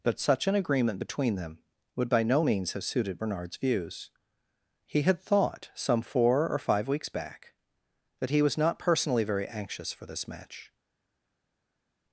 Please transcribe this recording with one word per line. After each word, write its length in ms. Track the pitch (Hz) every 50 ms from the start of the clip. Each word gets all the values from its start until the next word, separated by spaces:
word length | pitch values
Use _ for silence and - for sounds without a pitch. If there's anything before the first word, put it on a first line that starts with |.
| _
But 160 | 120 107 -
such 280 | - - 135 - -
an 80 | 190 196
agreement 440 | 208 180 - 139 135 120 117 101 92
between 360 | 92 - - - 135 120 104
them 240 | 92 85 80 80 - _ _ _ _ _ _ _
would 140 | 120 123 120
by 140 | 123 113 113
no 200 | 113 127 151
means 320 | 165 135 110 98 92 - -
have 120 | 101 -
suited 340 | - - 127 107 98 90
Bernard's 400 | 80 110 107 101 87 90 90 -
views. 540 | - - 131 120 98 85 82 - - - - _ _ _ _ _ _ _ _ _ _ _ _ _ _ _
He 180 | _ - 151
had 180 | 139 175 175 -
thought, 500 | _ - 202 202 170 - - - - - _
some 280 | - - - 123 113
four 460 | 107 - - 127 117 120 127 139 160 165
or 100 | - 143
five 280 | - - 107 104 107
weeks 220 | 135 139 151 - -
back, 460 | - 87 78 76 - - - - _ _ _ _ _ _ _ _ _ _ _ _ _ _
that 100 | 127 123
he 120 | 143 151
was 160 | 147 143 - 151
not 200 | 151 165 160 -
personally 460 | - 180 170 - - 156 127 117 107
very 220 | 104 104 98 101
anxious 460 | - - 107 101 - - - 82 -
for 140 | - _ 98
this 220 | 90 80 - - -
match. 420 | 87 87 90 _ - - - - _ _ _ _ _ _ _ _ _ _ _ _ _ _ _ _ _ _ _ _ _ _ _ _ _ _ _ _